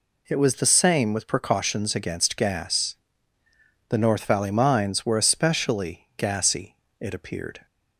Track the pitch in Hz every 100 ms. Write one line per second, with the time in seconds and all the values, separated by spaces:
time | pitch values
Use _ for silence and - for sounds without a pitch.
0 | _ _ _ 147 139 - 135 - 180 160
1 | 107 107 - 131 - 101 - 107 104 107
2 | 90 85 - - 104 90 80 - - -
3 | _ _ _ _ _ _ _ _ _ 113
4 | 113 104 - 104 101 107 139 123 101 95
5 | - 110 - - 165 160 - 107 87 82
6 | _ - 107 98 - - - _ _ _
7 | 110 92 - 90 85 - _ _ _